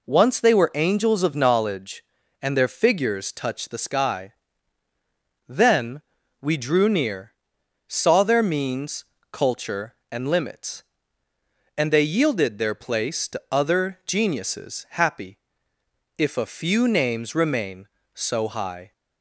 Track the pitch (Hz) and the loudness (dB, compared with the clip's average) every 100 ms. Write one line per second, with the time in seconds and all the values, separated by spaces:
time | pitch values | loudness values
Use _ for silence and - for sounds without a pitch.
0 | - 147 240 - 233 220 170 147 170 202 | 2 4 4 4 4 6 4 2 0 2
1 | 220 214 175 143 127 117 107 95 95 - | 2 2 0 2 4 4 0 -6 -10 -18
2 | _ _ _ _ 139 135 127 - 233 196 | _ _ _ _ -4 0 0 2 0 2
3 | 123 98 - - 120 - - 117 - 139 | -2 -2 -8 -8 -8 -8 -12 -10 -4 -2
4 | 135 95 98 _ _ _ _ _ _ _ | -2 -4 -10 _ _ _ _ _ _ _
5 | _ _ _ _ - 131 240 160 117 143 | _ _ _ _ -12 2 4 4 -2 -12
6 | _ _ _ _ 143 160 120 180 208 196 | _ _ _ _ -4 -2 2 2 4 2
7 | 120 95 104 _ _ _ _ _ _ - | 0 -6 -12 _ _ _ _ _ _ 0
8 | 170 175 202 233 214 151 135 127 147 - | 4 4 4 2 2 0 -2 -4 -6 -12
9 | _ _ _ - 135 117 - 98 110 _ | _ _ _ 0 0 0 -6 -6 -8 _
10 | _ 123 131 175 139 - - - _ _ | _ -6 0 0 -2 -10 -14 -14 _ _
11 | _ _ _ _ _ _ _ - 151 151 | _ _ _ _ _ _ _ -4 2 4
12 | 151 190 302 214 131 104 110 107 - 113 | 4 2 2 2 0 0 -4 -4 -4 -2
13 | 117 - - - _ 135 143 180 185 185 | -2 -4 -8 -10 _ 0 2 0 -2 -8
14 | - 190 220 131 95 101 98 - - - | -6 -2 0 -2 -6 -10 -10 -14 -12 -2
15 | 165 - 95 _ _ _ _ _ _ _ | -2 -2 -14 _ _ _ _ _ _ _
16 | _ - 151 - 110 - 160 214 247 202 | _ -2 -2 -2 -6 -6 -2 0 2 0
17 | 127 117 113 160 160 127 98 92 98 _ | 0 -4 -4 -2 0 -2 -4 -10 -20 _
18 | _ - - 117 110 110 95 90 92 _ | _ -10 -4 -2 -2 -4 -8 -8 -16 _
19 | _ _ | _ _